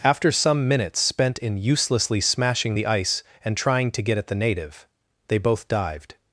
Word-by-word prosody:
After 145 Hz, +5 st, +4 dB
some 145 Hz, -3 st, +3 dB
minutes 125 Hz, -, 0 dB
spent 130 Hz, -1 st, +2 dB
in 110 Hz, -4 st, -5 dB
uselessly 115 Hz, -2 st, +1 dB
smashing 125 Hz, -2 st, +1 dB
the 105 Hz, 0 st, -2 dB
ice 105 Hz, -4 st, +1 dB, 0.2 s
and 110 Hz, -1 st, -3 dB
trying 130 Hz, -1 st, +1 dB
to 120 Hz, -, -4 dB
get 110 Hz, 0 st, -1 dB
at 105 Hz, -, -4 dB
the -, -, -5 dB
native, 100 Hz, -8 st, -3 dB, 0.4 s
they 110 Hz, -, +1 dB
both 115 Hz, +1 st, -1 dB
dived. 85 Hz, -9 st, -4 dB
115 Hz, 180 wpm, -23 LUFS, 105-130 Hz, 0.4 s, After